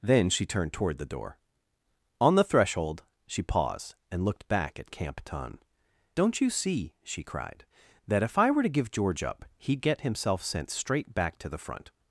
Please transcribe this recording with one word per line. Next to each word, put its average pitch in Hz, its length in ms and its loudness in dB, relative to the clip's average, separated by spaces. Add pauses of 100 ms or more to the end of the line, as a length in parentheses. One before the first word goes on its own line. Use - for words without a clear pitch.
Then 104 280 6
she - 160 0
turned 87 280 -2
toward 82 240 -2
the 73 80 -8
door. 60 320 -10 (800)
On 151 160 6
the 196 80 6
threshold 87 600 2 (240)
she - 160 -4
paused 60 520 -2 (160)
and 92 140 -2
looked - 220 -4
back 90 320 -2
at - 120 -16
Camp 73 320 -8
ton. - 360 -10 (560)
"Don't 208 260 2
you 262 80 4
see," 139 440 -2 (100)
she - 200 -10
cried, - 420 -10 (420)
"that 104 160 4
if - 140 0
I 233 140 6
were 294 120 2
to 220 60 2
give 135 220 0
George 98 320 0
up - 220 -6 (120)
he'd 135 240 -2
get 151 200 0
himself 107 420 -2
sent - 260 -4
straight - 440 -4
back 85 240 -2
to - 120 -10
the 73 80 -8
front - 340 -12 (180)